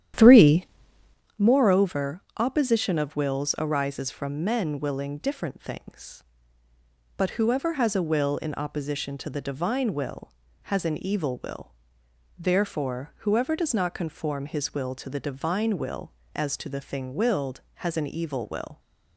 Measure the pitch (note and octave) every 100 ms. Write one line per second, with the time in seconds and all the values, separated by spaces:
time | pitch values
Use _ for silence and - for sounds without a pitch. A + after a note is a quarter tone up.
0 | _ - A3 B3+ D3 D#3+ - _ - _
1 | - _ _ - G#3 C4+ A3+ F#3 F#3+ D3
2 | C#3 E3+ _ - B3 D4+ B3+ A3+ - D#3+
3 | D3 - C#3+ C3+ C#3+ - D#3 D3 C#3 -
4 | C3+ - C#3+ C#3+ F3+ A#3 E3 C#3+ C#3+ C#3
5 | C#3 C#3+ C4+ - D#3 - - B2 - -
6 | - - _ _ _ _ _ _ _ _
7 | _ - F#3+ - A3 C4 E4 D4 A3+ G3
8 | D#3+ D3+ C#3+ C#3+ D#3 - D3 D3 C#3+ C#3+
9 | - C#3 D3 C#3 C#3 C3+ F3 C4 B3 C#3+
10 | B2+ - - _ _ _ - G3 E3 D#3
11 | F#3+ G3+ D3+ B2 G1+ - - _ _ _
12 | _ _ _ - F3 F3+ G#3 - C3+ B2
13 | C#3+ _ G#3+ A3 B3+ D#4+ E4 G#3+ F3+ -
14 | E3 - D3+ C#3+ C#3 D3+ - C#3+ B2+ C3
15 | E3+ C#3+ C#3+ C3+ D#3+ F#3+ A3+ G#3 C3 C2
16 | - _ _ - D3 - C#3 C#3 - C#3
17 | C3 C#3 A#3+ F3 C3+ B2+ _ _ F3 D#3+
18 | D3 E3 E3 C3+ A2 D#2 - - _ _
19 | _